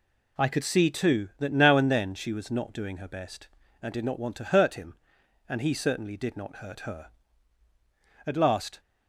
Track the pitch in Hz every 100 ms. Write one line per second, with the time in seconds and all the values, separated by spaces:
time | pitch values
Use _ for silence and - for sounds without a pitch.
0 | _ _ _ - 135 151 - 190 165 -
1 | 185 117 98 _ 139 139 147 139 135 127
2 | 95 95 120 107 - 120 - - 101 90
3 | 95 95 90 - - _ _ _ 117 117
4 | 117 127 120 - 117 190 175 - 82 -
5 | _ _ _ _ _ 123 147 139 147 -
6 | 107 104 123 107 101 - 101 95 - 82
7 | - _ _ _ _ _ _ _ _ _
8 | _ _ - 143 156 107 - - _ _